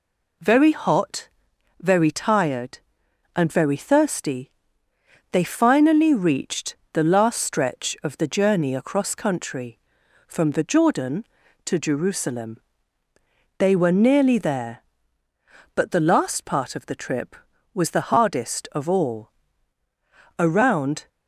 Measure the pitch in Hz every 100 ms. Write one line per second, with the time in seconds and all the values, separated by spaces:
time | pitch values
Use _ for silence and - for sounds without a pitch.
0 | _ _ _ _ 170 240 311 311 - 160
1 | - - - _ _ _ _ _ 170 180
2 | 160 - - 214 160 127 127 - _ _
3 | _ _ _ - 165 180 151 143 - 285
4 | 302 - - 127 131 _ _ _ _ _
5 | _ _ _ 185 170 - 233 285 311 311
6 | 320 254 180 135 - - - - _ 165
7 | 160 190 226 - - - 127 - - -
8 | 151 - 151 - 202 202 139 131 - 196
9 | 196 - 214 175 - 139 120 - _ _
10 | _ _ _ - 156 - - 311 330 -
11 | 127 160 - _ _ _ - 175 - 143
12 | 185 180 165 120 113 110 _ _ _ _
13 | _ _ _ _ _ _ 190 190 175 185
14 | 233 285 262 240 165 135 117 120 _ _
15 | _ _ _ _ _ - _ - - 180
16 | 156 220 285 - - 151 123 143 - 143
17 | - 127 - - _ _ _ - 165 170
18 | - 233 220 135 117 - - 156 147 190
19 | 143 110 107 _ _ _ _ _ _ _
20 | _ _ _ - 170 170 262 180 135 151
21 | _ _